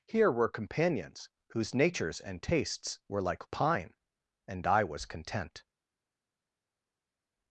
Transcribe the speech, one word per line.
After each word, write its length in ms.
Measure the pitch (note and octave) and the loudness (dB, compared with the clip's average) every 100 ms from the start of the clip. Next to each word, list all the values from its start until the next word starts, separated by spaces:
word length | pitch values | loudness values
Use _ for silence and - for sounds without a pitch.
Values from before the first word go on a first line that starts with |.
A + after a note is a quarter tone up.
| _ | _
Here 240 | A3 G#3 | 4 4
were 180 | A#2 A2+ | 6 2
companions, 800 | - G#2 - F3 B2 C#2 - - _ _ | 0 -4 0 2 0 -4 -14 -20 _ _
whose 240 | A2+ A2 | -4 0
natures 440 | B2 E3+ F3 E2+ - | 4 2 2 -4 -4
and 220 | - F2+ | -10 -8
tastes 580 | - E3 - - - - _ | 0 0 0 -6 -8 -12 _
were 140 | G2+ | -2
like 280 | F2+ E2 - | -2 -4 -8
pine, 420 | - D3 B2+ D#2+ _ _ _ _ _ - | -2 0 0 -4 _ _ _ _ _ -10
and 180 | F#2 | -4
I 180 | E2+ G#2 | 4 4
was 220 | F#2+ D2+ | 2 -4
content. 580 | - E2 - G#2+ D#2+ - _ _ _ _ _ _ _ _ _ _ _ _ _ _ _ _ _ _ _ | -8 -10 -6 -6 -6 -12 _ _ _ _ _ _ _ _ _ _ _ _ _ _ _ _ _ _ _